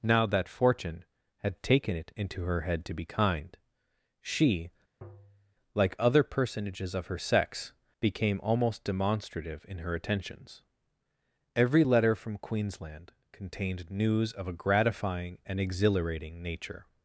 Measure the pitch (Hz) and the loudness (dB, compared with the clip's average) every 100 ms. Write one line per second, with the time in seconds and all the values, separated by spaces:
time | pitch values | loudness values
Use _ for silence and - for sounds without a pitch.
0 | 110 113 110 98 90 - 127 123 - 82 | 4 2 4 0 -2 2 2 2 -4 -8
1 | - _ _ _ 104 - - 135 - 85 | -16 _ _ _ -4 -4 2 2 2 -6
2 | - - 98 - 87 87 82 82 - 85 | -6 -8 -6 -4 -2 -2 0 -4 -4 -8
3 | 82 - 104 82 69 - _ _ _ _ | -6 0 0 0 -6 -20 _ _ _ _
4 | _ _ - - 151 87 82 _ _ _ | _ _ -10 0 2 2 -6 _ _ _
5 | - - - _ _ _ _ 104 95 - | -20 -18 -20 _ _ _ _ 2 2 4
6 | 120 143 135 - 127 - 101 92 92 92 | 4 4 4 -2 -2 -2 -6 -6 -4 -4
7 | - 90 - 107 - - - _ _ _ | -4 -6 2 2 2 -6 -12 _ _ _
8 | 107 - 107 98 85 117 117 107 - 95 | -2 2 0 0 0 2 0 0 -4 0
9 | 98 110 - - 80 78 - 92 85 85 | 0 0 -4 -8 -8 -10 -10 -8 -4 -4
10 | - 104 - - - - _ _ _ _ | -2 -4 -4 -14 -18 -20 _ _ _ _
11 | _ _ _ _ _ - 123 156 143 120 | _ _ _ _ _ 2 4 6 6 6
12 | 113 110 117 104 - 110 104 - 78 76 | 4 0 -4 -10 -6 -4 -4 -6 -12 -14
13 | 87 _ _ - 92 - 95 90 82 98 | -20 _ _ -12 -12 -6 -4 -4 -6 0
14 | 110 110 110 98 92 87 98 101 113 - | 2 2 0 -4 -8 -4 2 4 4 0
15 | 98 90 87 90 - 95 95 92 104 95 | -4 -4 -6 -12 -6 -2 -2 2 4 4
16 | 85 80 80 85 87 82 - - - _ | 0 -4 -8 -10 -8 -8 -10 -14 -18 _